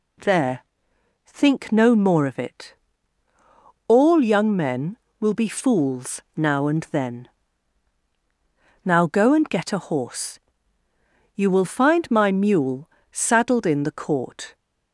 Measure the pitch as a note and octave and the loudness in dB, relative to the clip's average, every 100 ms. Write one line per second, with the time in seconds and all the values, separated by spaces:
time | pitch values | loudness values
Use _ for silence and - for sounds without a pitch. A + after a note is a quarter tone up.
0 | _ _ G3+ F#3 C3 B2+ _ _ _ _ | _ _ -2 0 0 -6 _ _ _ _
1 | _ _ _ - C#4+ C4 - G#3+ A#3 A3+ | _ _ _ 0 0 0 -2 2 4 4
2 | G3 E3 C#3 - B2 _ - _ _ _ | 2 2 0 -6 -12 _ -20 _ _ _
3 | _ _ _ _ _ _ _ _ - A#3+ | _ _ _ _ _ _ _ _ 2 4
4 | D4+ E4+ A3+ G3+ A3 G3 C#3+ B2 D#3 A3 | 6 4 2 2 2 0 -2 -2 -6 -10
5 | _ _ G#3+ G#3 A3 - C4+ G#3+ C#3 B2+ | _ _ -4 -2 -4 -2 0 0 0 -4
6 | B2+ - _ - D3+ C#3 D3 D#3+ - D3+ | -10 -14 _ -4 -2 0 -2 -4 -4 -4
7 | B2+ A#2+ B2 _ _ _ _ _ _ _ | -4 -8 -18 _ _ _ _ _ _ _
8 | _ _ _ _ _ _ _ _ F#3+ E3+ | _ _ _ _ _ _ _ _ 0 2
9 | E3+ G3+ A3+ D4+ D#4 F#3+ - F#3 - D#3 | 2 2 2 2 0 -2 -4 -8 -4 -6
10 | A#2+ - - - _ _ _ _ _ _ | -4 -10 -12 -14 _ _ _ _ _ _
11 | _ _ _ - G3 F#3 F#3 - C4+ E4+ | _ _ _ -4 0 0 -2 0 2 2
12 | - A3 G3+ F#3+ G#3 F#3+ C3 C3 D#3 _ | 0 0 2 0 0 0 0 -6 -12 _
13 | _ - - A#3 A#3+ A#3+ F#3+ D3 D3 - | _ -8 0 0 2 0 0 -2 -4 -6
14 | - C#3+ A#2+ - - _ _ _ _ | -4 -4 -4 -14 -20 _ _ _ _